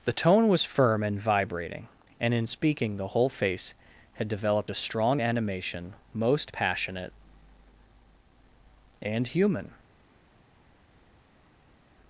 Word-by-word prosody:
The 120 - 0
tone 200 - +6
was 180 -5 +5
firm 110 -6 +3
and 105 -1 -2
vibrating; 100 -5 -1 0.3
and, 120 0 +1
in 115 -1 0
speaking, 125 -4 0
the 95 -1 -6
whole 120 +5 +2
face 95 -8 -1 0.4
had 115 - -5
developed 105 -1 -1
a - - -5
strong 115 +6 +1
animation 100 -5 -3 0.2
most 120 +7 +1
passionate 90 0 -2 1.9
and 115 +4 -2
human. 185 - 0
115 Hz, 105 wpm, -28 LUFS, 100-125 Hz, 1.9 s, tone